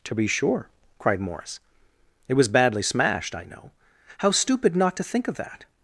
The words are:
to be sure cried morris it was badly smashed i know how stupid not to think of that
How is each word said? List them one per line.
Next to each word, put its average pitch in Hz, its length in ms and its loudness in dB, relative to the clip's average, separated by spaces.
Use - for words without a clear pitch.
to - 120 -6
be 107 120 0
sure 156 420 -2
cried 101 200 0
morris 90 400 -8
it 127 60 -2
was 135 140 6
badly 110 340 4
smashed - 540 -2
i 87 80 -10
know - 280 -20
how 196 120 2
stupid 226 440 0
not 185 220 2
to 185 60 -6
think 247 240 -4
of - 100 -6
that - 300 -12